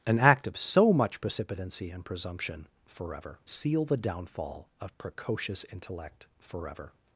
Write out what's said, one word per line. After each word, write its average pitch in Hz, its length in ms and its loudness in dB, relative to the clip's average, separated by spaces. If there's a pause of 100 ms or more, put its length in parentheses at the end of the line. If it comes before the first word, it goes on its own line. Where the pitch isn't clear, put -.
An 113 140 2
act 131 300 6
of - 100 -6
so 220 340 6
much 131 300 2
precipitancy 95 680 -4
and 90 120 -10
presumption 85 640 -8 (180)
forever 76 640 -12
seal 156 340 4
the 147 140 2
downfall 87 720 -6 (100)
of - 180 -10
precocious - 760 -4
intellect 87 540 -12 (120)
forever. 80 540 -12 (220)